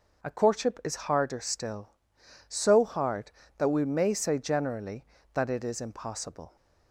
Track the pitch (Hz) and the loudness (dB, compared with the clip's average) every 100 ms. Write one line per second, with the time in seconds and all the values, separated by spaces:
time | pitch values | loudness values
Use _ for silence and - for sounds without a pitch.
0 | _ _ 156 - 214 214 247 - 156 - | _ _ -12 4 4 4 -2 -2 -8 -8
1 | - 147 139 123 - - 117 104 104 _ | 0 0 2 -4 -6 -6 -6 -8 -12 _
2 | _ _ - - _ - 208 214 226 170 | _ _ -20 -20 _ -2 6 6 6 0
3 | 135 104 - - - - 143 151 139 147 | -2 -2 -8 -20 -20 -2 2 2 0 2
4 | 196 208 - 147 - 147 143 113 101 110 | 2 0 0 -2 0 -2 0 -4 -8 -10
5 | _ _ _ 139 127 123 120 117 117 - | _ _ _ -4 -2 -2 -4 -6 -10 -10
6 | 113 107 - - 80 _ _ _ _ | -10 -8 -10 -12 -16 _ _ _ _